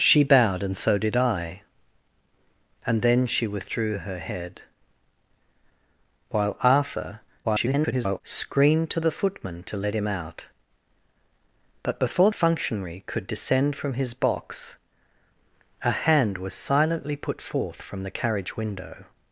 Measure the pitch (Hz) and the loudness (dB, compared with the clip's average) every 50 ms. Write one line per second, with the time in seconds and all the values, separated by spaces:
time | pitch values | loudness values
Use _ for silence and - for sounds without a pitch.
0 | - - - 147 143 139 139 127 117 101 92 90 101 95 98 - - 117 104 98 | 2 4 4 4 6 6 6 6 6 4 2 0 -2 -2 -2 0 2 2 2 2
1 | 104 110 104 123 127 123 104 87 85 82 90 104 _ _ _ _ _ _ _ _ | 2 0 2 2 2 2 0 0 -4 -6 -8 -14 _ _ _ _ _ _ _ _
2 | _ _ _ _ _ _ _ _ _ _ _ _ _ _ _ _ - 123 113 110 | _ _ _ _ _ _ _ _ _ _ _ _ _ _ _ _ -2 0 0 2
3 | 107 120 120 123 127 120 - - 120 104 101 101 - - - 117 110 107 104 95 | 4 4 4 4 2 0 0 -2 -2 -2 -4 -6 -6 -6 -4 -4 -2 -2 -2 -4
4 | 82 98 92 87 82 - 107 90 87 90 - - - _ _ _ _ _ _ _ | -6 -8 -8 -8 -6 -6 -6 -6 -6 -8 -12 -16 -20 _ _ _ _ _ _ _
5 | _ _ _ _ _ _ _ _ _ _ _ _ _ _ _ _ _ _ _ _ | _ _ _ _ _ _ _ _ _ _ _ _ _ _ _ _ _ _ _ _
6 | _ _ _ _ _ _ - 107 104 104 98 - - 127 135 143 139 - - 85 | _ _ _ _ _ _ -2 0 0 0 -2 2 4 6 6 4 2 0 -4 -6
7 | 80 80 107 - _ _ _ _ _ 117 107 107 - 127 135 143 151 147 113 127 | -6 -6 -10 -14 _ _ _ _ _ -2 0 0 0 0 0 0 0 0 0 0
8 | 117 98 104 - _ - - - - - - 139 139 147 156 160 165 156 - 170 | 0 0 -2 -2 _ -4 -4 -4 -4 0 2 4 4 6 4 2 0 0 -2 0
9 | 160 165 - - - 196 196 - - 92 85 85 85 - - 98 98 104 104 107 | 0 -2 0 0 -2 -2 -2 -4 -8 -8 -8 -8 -8 -6 -4 -2 -2 -2 -2 0
10 | 104 104 101 92 82 80 - - - - _ _ _ _ _ _ _ _ _ _ | -2 -2 -2 -4 -6 -8 -10 -14 -20 -20 _ _ _ _ _ _ _ _ _ _
11 | _ _ _ _ _ _ _ _ _ _ _ _ _ _ _ _ _ - - _ | _ _ _ _ _ _ _ _ _ _ _ _ _ _ _ _ _ -6 -2 _
12 | 123 120 - - 185 214 208 - - 165 170 156 - - - 101 95 85 82 95 | -2 -2 4 4 4 4 4 2 2 2 2 0 -2 -4 -4 -4 -4 -6 -8 -10
13 | - - - 113 95 - 107 - - - 135 131 139 147 139 - - 143 123 117 | -10 -6 -6 -6 -4 -4 -6 -4 0 2 2 2 2 0 0 -2 -6 -4 -2 -2
14 | 131 120 113 _ - 123 101 95 - - - - - - - _ _ _ _ _ | -4 -4 -2 _ 2 2 2 0 -4 -10 -12 -12 -10 -12 -14 _ _ _ _ _
15 | _ _ _ _ _ _ _ _ _ _ _ _ _ _ _ _ - 123 110 - | _ _ _ _ _ _ _ _ _ _ _ _ _ _ _ _ -2 -2 -2 0
16 | - 160 160 147 123 104 95 92 92 95 - - - - 139 143 156 160 165 160 | 2 4 4 4 4 2 0 -4 -6 -6 -6 -4 -2 2 2 2 4 2 0 -4
17 | - 147 147 143 - - - - - - - 139 104 87 80 - - - - 95 | -4 -6 -6 -4 -4 -6 -6 -6 -8 -4 -2 -2 -2 -2 -6 -12 -14 -10 -6 -6
18 | 95 95 - - - 117 110 101 92 - - - 110 107 101 90 85 82 82 - | -6 -6 -4 -2 -2 0 0 0 -2 -4 -6 -4 -4 -4 -4 -6 -8 -10 -14 -16
19 | 92 - _ _ _ _ | -18 -20 _ _ _ _